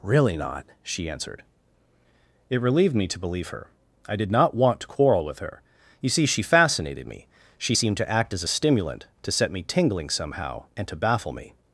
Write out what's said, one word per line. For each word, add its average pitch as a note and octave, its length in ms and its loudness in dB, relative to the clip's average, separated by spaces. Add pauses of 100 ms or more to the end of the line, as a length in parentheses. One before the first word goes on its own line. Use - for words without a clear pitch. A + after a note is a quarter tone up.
"Really A2 360 2
not," C#2 280 -8 (180)
she E2 260 -6
answered. - 340 -10 (1040)
It B2+ 120 0
relieved C#3+ 340 4
me G2 120 2
to F2 120 -6
believe F2 300 -4
her. - 180 -12 (400)
I G#2 80 -4
did G2+ 160 -2
not B2 220 4
want B2 280 4
to - 60 -12
quarrel A2+ 380 4
with D2+ 140 -8
her. - 220 -10 (400)
You C3+ 80 0
see, D#3 160 2
she - 160 0
fascinated D#2+ 680 2
me, G#1+ 220 -14 (320)
she - 160 -2
seemed G#2+ 240 2
to - 140 -4
act A2+ 240 0
as F2 100 -6
a E2 40 -4
stimulant, G2 600 0 (160)
to - 80 -6
set - 200 0
me F2+ 120 -6
tingling G2+ 480 0
somehow C#2 540 -6 (120)
and G2+ 120 -6
to D#2+ 80 -10
baffle G#2+ 360 0
me.... A#1 220 -14 (180)